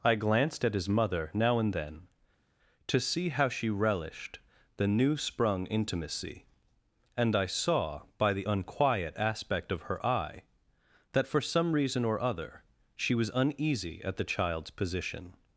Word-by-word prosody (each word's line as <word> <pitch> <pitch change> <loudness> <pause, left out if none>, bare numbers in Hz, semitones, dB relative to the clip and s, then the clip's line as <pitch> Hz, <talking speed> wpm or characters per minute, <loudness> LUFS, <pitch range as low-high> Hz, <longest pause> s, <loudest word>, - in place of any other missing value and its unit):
I 115 - +6
glanced 110 +7 +2
at 115 - +2
his 100 -1 -2
mother 100 -7 +1
now 115 +4 +3
and 110 -3 +1
then, 80 +1 -6 0.8
to 130 - +3
see 170 +8 0
how 145 -4 +3
she 115 -2 -2
relished 100 -6 -2 0.4
the 100 - +1
new 130 +9 +4
sprung 105 -10 0
intimacy; 105 -8 -3 0.7
and 115 -3 +3
I 95 -1 +3
saw, 90 - 0
by 105 -2 +4
the 100 0 -5
unquiet 105 - +1
aspect 110 +1 -2
of - - -3
her - - -6
eye, - - -1 0.7
that 135 - +2
for 150 - +2
some 165 +1 +2
reason 135 -4 +1
or 110 +1 0
other, 125 -2 -3 0.3
she 125 - +1
was 115 -2 0
uneasy 130 - 0
at - - -3
the - - -3
child's 80 -3 -2
position. 90 -1 -5
110 Hz, 155 wpm, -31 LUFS, 95-130 Hz, 0.8 s, I